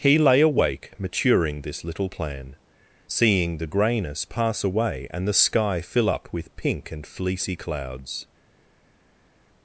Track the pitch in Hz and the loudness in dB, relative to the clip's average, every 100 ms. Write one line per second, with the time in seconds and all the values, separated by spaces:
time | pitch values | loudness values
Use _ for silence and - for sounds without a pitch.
0 | 139 156 147 131 156 123 78 67 - - | 4 6 6 6 6 4 2 0 -12 -8
1 | 95 - 127 107 80 73 73 73 85 82 | -6 0 4 4 2 -2 -8 -6 -8 -4
2 | 95 - 78 69 65 65 _ _ _ _ | -4 -4 -6 -6 -12 -18 _ _ _ _
3 | - - 113 98 85 80 80 98 110 120 | -12 2 4 4 2 -2 -2 2 2 0
4 | 78 71 - - 113 107 98 98 117 69 | -2 -6 -8 -2 -2 0 -2 0 -2 -4
5 | 67 87 98 - - 113 107 90 82 123 | -8 -4 0 2 2 2 0 -2 -2 0
6 | 107 - - 85 - - 147 82 - 76 | 2 0 -4 -8 -8 -6 -4 -4 -8 -12
7 | 73 - 92 92 - 87 - 76 65 65 | -12 -4 -4 -2 -4 -6 -4 -6 -6 -10
8 | 67 - - _ _ _ _ _ _ _ | -10 -12 -14 _ _ _ _ _ _ _
9 | _ _ _ _ _ _ | _ _ _ _ _ _